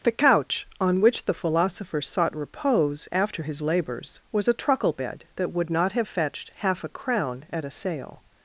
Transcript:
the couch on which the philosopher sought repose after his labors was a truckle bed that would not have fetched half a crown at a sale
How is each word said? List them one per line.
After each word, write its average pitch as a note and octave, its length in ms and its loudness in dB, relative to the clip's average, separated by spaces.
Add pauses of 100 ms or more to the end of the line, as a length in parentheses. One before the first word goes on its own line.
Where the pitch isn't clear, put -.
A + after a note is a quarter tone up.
the A#3 200 2
couch A3+ 440 4 (140)
on F#3 220 2
which A#3 240 4
the E3+ 80 0
philosopher E3 680 0
sought - 320 0
repose D3+ 760 0
after F#3+ 320 -2
his D3 180 -6
labors D3+ 600 -2 (100)
was G#3 160 0
a A#3+ 60 4
truckle A#3 400 2
bed - 320 -6 (100)
that E3+ 160 -2
would E3+ 180 -2
not E3+ 240 2
have A3+ 140 0
fetched - 480 -4
half F#3 280 -2
a D#3 60 -8
crown C#3+ 600 -4
at D#3+ 140 -4
a C#3 60 -8
sale - 520 -6 (240)